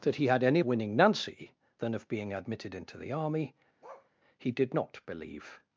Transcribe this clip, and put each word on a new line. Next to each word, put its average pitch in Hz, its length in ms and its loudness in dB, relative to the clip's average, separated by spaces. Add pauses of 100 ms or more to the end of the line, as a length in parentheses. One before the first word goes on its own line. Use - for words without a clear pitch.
That 139 140 2
he 147 120 2
had 123 160 4
any 147 220 6
winning 113 320 0
Nancy 175 560 4 (260)
than 117 160 -4
of - 140 -10
being 104 240 -4
admitted 98 420 -6
into - 240 -14
the 87 140 -8
army, 156 420 -2 (840)
he 127 120 -2
did 131 220 0
not - 320 -4
believe. 78 560 -12 (160)